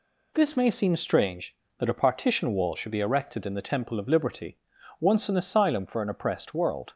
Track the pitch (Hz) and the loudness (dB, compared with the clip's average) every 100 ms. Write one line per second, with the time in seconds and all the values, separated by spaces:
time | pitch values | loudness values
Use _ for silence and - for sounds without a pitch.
0 | _ _ _ - 302 - 247 - 190 165 | _ _ _ 0 2 2 2 2 2 0
1 | - 151 98 90 - _ _ _ 113 - | 2 4 2 -2 -14 _ _ _ -2 2
2 | 131 - 254 - 147 98 90 80 107 107 | 2 2 -2 0 0 0 0 -2 -4 -2
3 | 101 127 - - 98 101 - 135 120 110 | 0 0 -2 -6 -4 -6 -4 -4 -2 -6
4 | 104 156 131 - 85 - _ _ - - | 0 0 0 -6 -12 -14 _ _ -20 0
5 | 165 214 - 190 - 220 196 110 92 117 | 2 2 2 0 2 2 2 0 -2 -4
6 | 104 101 110 - - 156 165 71 - | -4 -2 -4 -4 -6 -2 -2 -2 -10